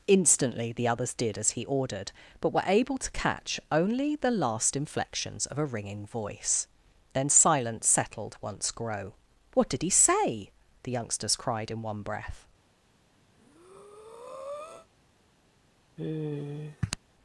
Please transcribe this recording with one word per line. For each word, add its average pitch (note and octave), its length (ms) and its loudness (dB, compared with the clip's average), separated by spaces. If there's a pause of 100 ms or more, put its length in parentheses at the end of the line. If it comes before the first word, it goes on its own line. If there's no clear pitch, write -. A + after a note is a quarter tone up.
Instantly C3+ 640 6
the A#2+ 160 0
others A#2+ 260 0
did A2+ 240 0
as G#2 140 2
he A#2 140 -6
ordered, B2+ 460 -2 (280)
but - 140 0
were - 120 4
able B3+ 320 2
to - 140 -6
catch - 480 -2 (100)
only A#3+ 460 2
the B3 160 0
last B2 440 0
inflections G#2 720 -4
of - 120 -8
a D3+ 80 0
ringing G#2 400 -8
voice. - 640 -4 (460)
Then C3+ 160 0
silence B2+ 580 6
settled A2 540 0
once G2+ 300 -6
grow. G#2+ 400 -6 (420)
"What B3+ 160 4
did - 120 -2
he E3+ 80 -2
say," F4 600 4 (320)
the B2+ 80 -6
youngsters A2+ 440 -2
cried A2 340 -4
in A2+ 120 -6
one G#2 200 -6
breath. - 460 -8 (4000)